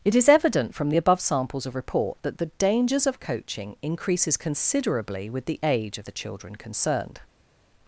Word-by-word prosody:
It 205 +4 +3
is 245 0 +6
evident 310 +2 +6
from 150 -4 -2
the 155 - +2
above 180 +2 +4
samples 135 -1 -1
of 130 - -8
report 130 - -3
that - - -5
the 170 -2 -4
dangers 245 +8 +3
of 265 -1 0
coaching 105 -1 -7
increases 165 -1 +1
considerably 120 - -1
with 130 +3 -7
the 160 - -4
age 110 -9 0
of 105 - -14
the - - -13
children - - -10
concerned. - - -3
155 Hz, 175 wpm, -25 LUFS, 130-205 Hz, -, is